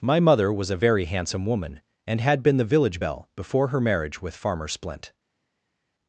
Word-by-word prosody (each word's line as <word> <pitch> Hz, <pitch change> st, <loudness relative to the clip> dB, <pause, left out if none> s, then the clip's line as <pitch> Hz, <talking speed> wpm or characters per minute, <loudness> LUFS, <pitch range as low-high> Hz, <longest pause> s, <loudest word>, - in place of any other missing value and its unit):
"My 145 Hz, +7 st, +3 dB
mother 150 Hz, -, +5 dB
was 100 Hz, -2 st, -3 dB
a 95 Hz, +2 st, 0 dB
very 110 Hz, -6 st, +3 dB
handsome 95 Hz, +1 st, -4 dB
woman, 105 Hz, -8 st, -4 dB, 0.3 s
and 110 Hz, +1 st, -2 dB
had 145 Hz, +2 st, +2 dB
been 145 Hz, +1 st, +4 dB
the 125 Hz, -, +3 dB
village 120 Hz, -, +1 dB
belle -, -, -6 dB
before 135 Hz, +1 st, -1 dB
her 135 Hz, +1 st, -1 dB
marriage 90 Hz, -11 st, -1 dB
with -, -, -10 dB
Farmer 80 Hz, -1 st, -5 dB
Splint. 75 Hz, -, -9 dB
110 Hz, 185 wpm, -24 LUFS, 95-135 Hz, 0.3 s, mother